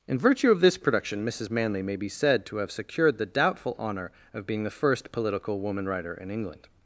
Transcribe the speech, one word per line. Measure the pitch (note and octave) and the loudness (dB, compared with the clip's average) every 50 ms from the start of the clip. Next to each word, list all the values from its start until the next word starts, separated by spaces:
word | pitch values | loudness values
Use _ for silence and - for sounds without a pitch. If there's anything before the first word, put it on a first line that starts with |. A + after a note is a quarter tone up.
| _ | _
In | - C3+ | -2 -2
virtue | B2 D3+ B3 C#4 - - B3 | 4 4 4 4 6 6 4
of | G#3+ F3 | 6 8
this | F3+ F#3 F3 - | 6 4 4 4
production | - - A2+ G2+ - - G#2 G2+ G#2+ | 0 2 2 2 0 -2 -6 -4 -4
Missus | A#2 - - A2+ F#2+ | -4 -4 -6 -6 -4
Manley | A2+ A#2 A2+ A2 G2+ F#2+ F#2+ | -2 -2 0 0 0 -2 -2
may | G2 G2 | -2 -4
be | F#2+ G#2 G2 | -4 -4 -6
said | - - - D3 C3 G#2 - | -2 0 4 4 4 2 0
to | - G#2+ | -4 -6
have | G#2+ G2+ F2+ | -6 -6 -6
secured | - - G2+ - - - E3 D#3 C3 - | -6 -10 -10 -8 0 4 4 4 4 2
the | A2 | -6
doubtful | F#2 _ C#3 D3+ F3+ - - - B2+ - | -4 _ 2 2 2 0 -2 -8 -8 -6
honor | - A2 A2 G2+ F#2+ F2+ F2 _ _ - _ - | -4 -6 -4 -4 -6 -8 -10 _ _ -20 _ -12
of | A2 F#2+ | -10 -6
being | - A2 G#2+ G#2+ | -4 -4 -4 -4
the | G#2+ | -6
first | - - - C#3+ C3 - - - | -4 0 2 2 2 0 -4 -8
political | - A#2+ A2+ G#2+ G2+ F#2+ - - G#2 G2 | -6 -4 -2 -2 -2 -4 -4 -4 -4 -4
woman | G2 G#2 G2 G2 G2 | -4 -4 -4 -4 -4
writer | F#2+ F#2+ F2+ E2 E2+ E2+ | -4 -4 -4 -6 -8 -10
in | - F#2 F#2+ | -10 -10 -8
England. | G#2 A2+ A2 F2 D2 - - _ _ _ _ | -6 -6 -6 -6 -8 -14 -20 _ _ _ _